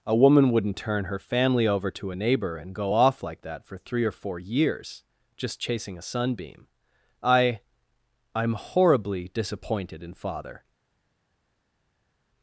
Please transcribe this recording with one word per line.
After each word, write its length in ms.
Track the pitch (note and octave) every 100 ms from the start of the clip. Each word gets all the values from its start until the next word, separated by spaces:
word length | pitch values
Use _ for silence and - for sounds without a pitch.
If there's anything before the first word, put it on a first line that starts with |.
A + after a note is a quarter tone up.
A 100 | -
woman 360 | A#2 C3+ D3 C3+
wouldn't 260 | A2+ G#2 F#2+
turn 280 | - G#2
her 140 | F#2 G2
family 480 | _ B2 C3 B2 A2
over 240 | G2+ F#2+
to 200 | - G2
a 40 |
neighbor 440 | F2+ A2 B2+ F#2+ D#2+
and 180 | E2+
go 200 | F#2+ G2+
off 300 | G#2+ C3 -
like 200 | F2+ D#2+
that 220 | E2 D#2
for 140 | _ G2
three 260 | - A#2+
or 80 | A2+
four 260 | - G2+ F2+
years, 680 | F#2 B2 D#3 E2 - - _ _ _ -
just 220 | B2 -
chasing 380 | - A#2 - F2
a 40 |
sunbeam. 640 | - A#2+ B2 A2 D2+ - - _ _ _ _ _
I 380 | B2 B2+ B2 A#2 _ _ _ _ _ _ _
I'm 200 | A2+ A#2
horribly 760 | A2 - F3+ F#3 C3 G2+ F#2+ F2+
disappointed 760 | - G#2 G2+ - A2 F#2 E2
in 100 | F2
father. 520 | E2+ G2 D#2+ C2+ B1 _ _ _ _ _ _ _ _ _ _ _ _ _ _ _ _ _ _